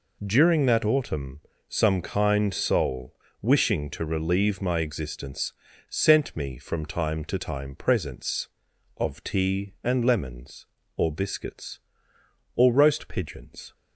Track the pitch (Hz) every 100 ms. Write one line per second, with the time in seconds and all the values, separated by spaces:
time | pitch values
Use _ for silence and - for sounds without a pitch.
0 | _ _ 101 110 175 160 131 113 107 135
1 | - 78 67 67 _ _ _ - 107 95
2 | - 101 104 104 104 - - 92 76 64
3 | 64 _ _ _ 110 143 - 87 73 -
4 | 80 80 80 92 104 98 92 85 80 -
5 | 76 - 69 67 - _ _ - _ -
6 | - 156 - - 69 64 - 82 78 85
7 | 78 80 76 92 - 71 67 67 - 120
8 | 76 62 - - - _ _ _ _ -
9 | 80 71 - 95 95 98 98 _ 120 127
10 | 120 117 67 62 - - - _ _ -
11 | 82 76 98 - - - - - _ _
12 | _ _ _ _ _ - 127 123 151 143
13 | - - 85 - 62 - - _ _